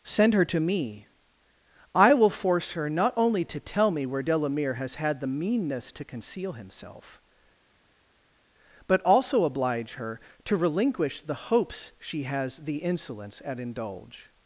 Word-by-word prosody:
Send 215 +2 +4
her 185 -4 +5
to 165 0 -1
me! 155 - -2 0.9
I 195 +8 +9
will 220 -7 +7
force 180 -4 0
her 155 -3 -3
not 185 +11 +2
only 230 -6 +3
to 150 - -6
tell 210 +7 +2
me 145 -4 -3
where 135 +1 -3
Delamere 150 -3 0
has 130 +1 -6
had 150 -3 -2
the 135 - -4
meanness 150 - -2
to 145 - -10
conceal 185 - -8
himself, 100 - -16 1.7
but 190 0 +4
also 250 +6 +5
oblige 125 -6 -2
her 110 -2 -8 0.2
to 205 - +1
relinquish 175 - 0
the 150 0 -5
hopes 230 - -1
she 150 -3 -6
has 135 0 -4
the 150 -1 -5
insolence 130 - -5
at 130 -3 -6
indulge.' 115 -6 -10
150 Hz, 150 wpm, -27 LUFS, 130-190 Hz, 1.7 s, I